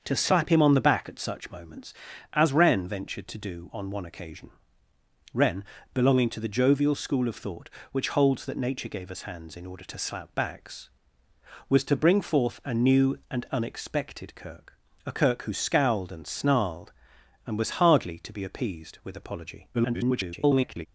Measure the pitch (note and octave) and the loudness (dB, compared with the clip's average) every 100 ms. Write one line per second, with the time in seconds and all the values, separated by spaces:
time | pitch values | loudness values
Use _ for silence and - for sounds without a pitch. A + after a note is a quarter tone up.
0 | - C#3 - D#3+ - D#3+ D3+ C#3 D3 A2+ | -2 -2 4 2 6 6 8 6 4 2
1 | - - - - - E2+ E2 D#2+ - - | -2 -10 -8 -8 -10 -14 -14 -16 -16 -18
2 | - - - D3+ D#3 C#3 E3+ G#2 F#2 G2+ | -18 -18 -4 2 4 6 6 4 0 -6
3 | G2 - - G#2+ G2+ F2 F2 A2+ G2 G2+ | -6 -10 -10 -8 -8 -8 -10 -8 -6 -6
4 | E2+ - E2+ D#2 - _ _ _ _ _ | -8 -10 -12 -12 -18 _ _ _ _ _
5 | _ _ - - C3+ F2+ - - - - | _ _ -8 0 0 0 -12 -20 -8 0
6 | B2+ B2+ A#2+ - G#2+ A2 B2+ C#3 D3 C#3+ | 4 4 2 -2 -4 2 4 4 2 -2
7 | - C3 B2 - G#2 E2+ - - - C3+ | -2 -2 -2 -4 -8 -10 -14 -20 -8 -6
8 | - - C#3 C3 - A#2+ B2+ C3 A2 G2 | -2 4 4 2 -4 -4 -4 -4 -8 -8
9 | F#2 F#2 - F2 E2 E2+ F2+ F#2 - - | -8 -10 -10 -12 -12 -12 -12 -12 -12 -8
10 | - F#2+ E2+ - G#2 - - - - _ | -8 -8 -6 -4 -4 -6 -16 -18 -18 _
11 | _ _ _ _ - - - C3+ - C#3 | _ _ _ _ -20 -20 2 2 4 4
12 | D#3+ G3+ - D3 A#2+ - C#3+ A#2 B2+ C3+ | 6 4 2 2 2 -4 -4 2 6 6
13 | C3+ C#3 _ B2 - C3 A#2 - - D3 | 4 0 _ -8 -4 -4 -4 -8 -6 -6
14 | C3+ - - - E2+ E2 - _ _ _ | -6 -12 -16 -14 -14 -16 -20 _ _ _
15 | - - C#3 A#2+ - G2 - D#3+ C3+ G#2+ | -10 2 2 2 -4 -4 0 2 2 0
16 | F2+ E2+ E2 - C#3+ C3+ F#2+ E2 F2 _ | -4 -10 -10 -2 2 2 2 -4 -16 _
17 | _ - _ _ - G#2+ A2 - F3 D3+ | _ -20 _ _ -8 -2 -2 2 6 6
18 | F2 E2+ - G#2 F#2+ - A#2 E2 D#2+ - | 2 -10 -10 -8 -8 -4 -6 -6 -14 -14
19 | - F#2 - F#2 E2 - - A#2 A#2 A#2 | -12 -12 -10 -10 -10 -16 -6 0 0 2
20 | B2 B2+ F2+ E2+ C#3+ C3+ C3 - D#2 | 0 0 -2 0 2 4 0 -4 -10